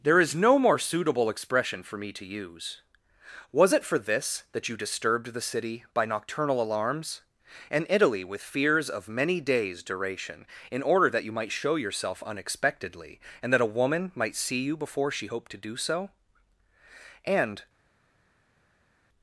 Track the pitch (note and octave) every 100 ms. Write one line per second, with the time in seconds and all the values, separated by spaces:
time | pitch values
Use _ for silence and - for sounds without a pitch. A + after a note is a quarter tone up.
0 | C#3 F3 D#3 D#3 A3 C#4 B3 D#3 - E3+
1 | D#3+ B2 A2 G2+ - B2+ A#2 G2+ - G#2
2 | G2+ G2 F#2+ G#2 F2+ E2+ - - _ _
3 | _ _ - - - C3+ F#3 D4 - D3+
4 | G#2 A2 - - - A#2 - A2+ G#2 -
5 | A#2 A#2 A#2+ A#2 - A#2 A2+ A#2 - A#2+
6 | A2 G#2+ - - D3 B2+ A2 G#2+ A2 D3+
7 | D#3+ - _ _ _ - - D3 E3 G3
8 | F3 G2+ F#2 G2+ - C#3+ C#3+ D#3 D3 G#2
9 | G2 A2+ D#3 F3+ C3+ B2 G2 F2 - F#2+
10 | F#2+ F#2 - D#2 G#2+ - - B2+ C3+ F#3+
11 | D3+ A2+ G#2+ A2+ A2 - C#3+ E3 G#2 -
12 | G2 F#2+ A2 G2+ - - C#3 - F#2 F2
13 | D2+ - - - A#2+ B2+ A#2 A2 C3 E3
14 | F#3 B2+ A2 - - B2+ C3+ D#3 D3 -
15 | C#3+ C#3 G#2 A#2 - G#2 G#2+ B2+ - E3+
16 | G3 _ _ _ _ _ _ _ - -
17 | - - - F#3+ A#2+ G2+ - _ _ _
18 | _ _ _ _ _ _ _ _ _ _
19 | _ _